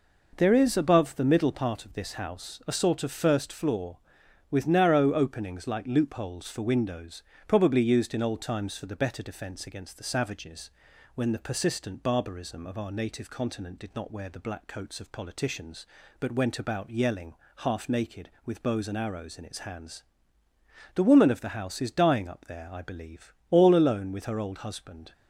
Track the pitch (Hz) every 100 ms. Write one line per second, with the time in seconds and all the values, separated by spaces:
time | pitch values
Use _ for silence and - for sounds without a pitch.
0 | _ _ _ - 180 247 269 196 156 170
1 | 147 - 131 165 151 - 127 110 101 104
2 | 95 - 87 90 - - - - 185 160
3 | 143 - 165 143 - - 156 107 87 -
4 | _ _ _ _ _ 139 135 180 180 151
5 | 139 151 135 - 98 90 123 110 123 131
6 | 151 - 98 87 - - 110 123 104 85
7 | 82 - _ - - 214 175 127 117 120
8 | 110 113 113 110 - 110 101 - 98 101
9 | 131 - 117 - 98 95 - 98 90 -
10 | - 127 120 104 85 80 - _ _ -
11 | _ - 117 113 - 123 175 - - 92
12 | 123 123 107 90 87 90 87 98 101 101
13 | 110 - - - 123 - 90 90 107 117
14 | 101 104 95 92 107 104 - - 98 -
15 | 104 - 90 - 135 - 82 80 - -
16 | - _ 127 120 123 - 110 104 101 117
17 | 123 98 85 - _ - 131 107 - 120
18 | 113 - - _ - 110 127 113 104 104
19 | 113 90 82 - 85 - 107 87 82 -
20 | _ _ _ _ _ _ _ - - -
21 | 190 285 160 113 110 117 95 - 123 -
22 | 170 123 90 - - 85 82 90 90 87
23 | 80 85 - _ _ 170 185 175 147 101
24 | 95 98 - 110 101 95 107 - - 85
25 | 80 _